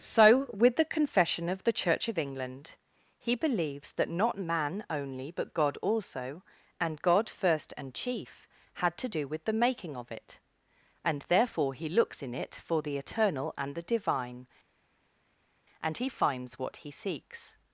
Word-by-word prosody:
So 230 Hz, +5 st, +8 dB
with 235 Hz, +3 st, +5 dB
the 320 Hz, -1 st, +3 dB
confession 180 Hz, -, +3 dB
of 190 Hz, +2 st, -3 dB
the 230 Hz, -, +3 dB
Church 175 Hz, +3 st, +2 dB
of 225 Hz, -, -4 dB
England: 135 Hz, -1 st, -5 dB, 0.4 s
he 240 Hz, 0 st, +1 dB
believes 170 Hz, -, -2 dB
that -, -, 0 dB
not 210 Hz, +8 st, +1 dB
man 170 Hz, 0 st, -2 dB
only, 140 Hz, -3 st, -5 dB
but 170 Hz, -, -5 dB
God 150 Hz, -3 st, +2 dB
also, 160 Hz, -, -2 dB, 0.4 s
and 160 Hz, -3 st, -1 dB
God 190 Hz, +5 st, +5 dB
first 165 Hz, -6 st, +1 dB
and 135 Hz, -2 st, -9 dB
chief, 250 Hz, -, -5 dB, 0.3 s
had 175 Hz, -1 st, +1 dB
to 255 Hz, -, -2 dB
do 155 Hz, -, -3 dB
with 155 Hz, +3 st, -6 dB
the 220 Hz, +4 st, 0 dB
making 225 Hz, -, +1 dB
of 120 Hz, -1 st, -9 dB
it; 115 Hz, -, -12 dB, 0.6 s
and 150 Hz, -4 st, 0 dB
therefore 175 Hz, -, +3 dB
he 155 Hz, +4 st, -6 dB
looks 190 Hz, -3 st, +2 dB
in 125 Hz, -3 st, -6 dB
it 125 Hz, -, -5 dB
for 165 Hz, -2 st, -1 dB
the 145 Hz, -2 st, -4 dB
Eternal 150 Hz, -1 st, 0 dB
and 140 Hz, 0 st, -4 dB
the 170 Hz, -, -6 dB
Divine, 125 Hz, -, -2 dB, 1.4 s
and 160 Hz, 0 st, -2 dB
he 255 Hz, +2 st, -1 dB
finds 125 Hz, -, -1 dB
what 130 Hz, -, -5 dB
he 145 Hz, -, -12 dB
seeks. 345 Hz, -, -6 dB
165 Hz, 165 wpm, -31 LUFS, 140-220 Hz, 1.4 s, So